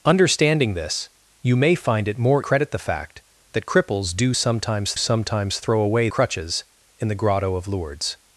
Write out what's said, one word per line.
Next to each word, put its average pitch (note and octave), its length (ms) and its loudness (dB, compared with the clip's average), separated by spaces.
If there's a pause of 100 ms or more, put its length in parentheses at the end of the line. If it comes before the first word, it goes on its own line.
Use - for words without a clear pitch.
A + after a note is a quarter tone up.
Understanding D#3 680 4
this, D#2+ 380 -6 (320)
you B2 120 2
may D3 200 4
find A2 320 0
it G#2 100 -4
more B2+ 260 2
credit C#3 320 0
the A2 80 -6
fact D#2 420 -8 (300)
that A2 140 -2
cripples G2 500 0
do B2+ 180 0
sometimes A2+ 640 -2
sometimes G#2+ 640 -2
throw A2 240 0
away A2+ 260 2
crutches F#2+ 580 -2 (340)
in A2+ 100 -2
the G#2+ 60 -2
grotto G2 420 0
of F2+ 120 -6
Lourdes. E2 480 -6 (200)